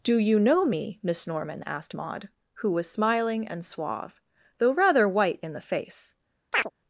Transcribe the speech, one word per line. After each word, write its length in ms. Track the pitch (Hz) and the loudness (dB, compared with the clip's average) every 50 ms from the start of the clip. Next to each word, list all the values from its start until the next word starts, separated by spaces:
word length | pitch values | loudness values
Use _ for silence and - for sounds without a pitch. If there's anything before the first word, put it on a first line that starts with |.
| _ | _
"Do 140 | 233 233 | 4 2
you 220 | 233 214 214 220 208 | 4 4 4 4 6
know 260 | 208 233 311 370 381 | 6 6 6 4 4
me, 340 | 285 185 156 - - - _ | 2 0 0 -4 -6 -10 _
Miss 260 | - 180 170 - - | -4 -2 -2 -2 -4
Norman?" 340 | 175 165 156 156 151 156 - - | -4 -6 -6 -6 -6 -10 -10 -8
asked 280 | - 147 147 151 - | -8 -8 -8 -8 -10
Maud, 360 | - 151 156 165 - - - - _ _ _ _ _ - | -10 -8 -8 -8 -8 -10 -10 -14 _ _ _ _ _ -4
who 120 | - 208 | -2 0
was 180 | 170 170 170 - | 0 0 0 -2
smiling 600 | - - 214 220 226 233 226 226 226 220 220 - | -2 0 0 0 2 0 0 -2 -2 -4 -6 -8
and 160 | - 170 170 | -8 -10 -10
suave, 560 | - - - 156 - 110 - - - _ _ _ _ _ _ _ _ _ | -10 -10 -8 -6 -6 -6 -6 -8 -12 _ _ _ _ _ _ _ _ _
though 160 | _ 233 247 269 | _ 2 2 4
rather 340 | 339 381 392 311 262 214 | 4 4 4 6 6 4
white 320 | 202 185 208 202 180 - - | 4 4 2 2 2 0 -4
in 120 | - 160 147 | -10 -10 -10
the 80 | 127 | -12
face. 540 | - - 185 151 - - - - - - _ _ _ _ _ _ _ _ - 453 440 - _ _ _ | -6 -4 -4 -4 -4 -6 -8 -8 -8 -10 _ _ _ _ _ _ _ _ -2 -2 -2 -2 _ _ _